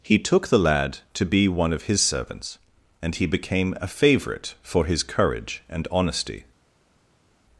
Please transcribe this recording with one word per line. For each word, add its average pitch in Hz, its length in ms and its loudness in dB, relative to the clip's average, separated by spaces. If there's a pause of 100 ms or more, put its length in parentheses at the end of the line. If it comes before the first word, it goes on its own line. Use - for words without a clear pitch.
He 107 140 4
took 185 300 2
the 127 100 4
lad 73 400 2 (160)
to 95 140 -2
be 98 200 4
one 85 240 2
of 80 120 -4
his 101 180 0
servants, - 560 -4 (460)
and 82 120 -4
he 95 120 0
became 92 520 -2
a - 80 -8
favourite - 760 0
for 85 220 0
his 80 180 -2
courage 60 680 -2
and 80 220 -6
honesty. 87 540 -4 (1160)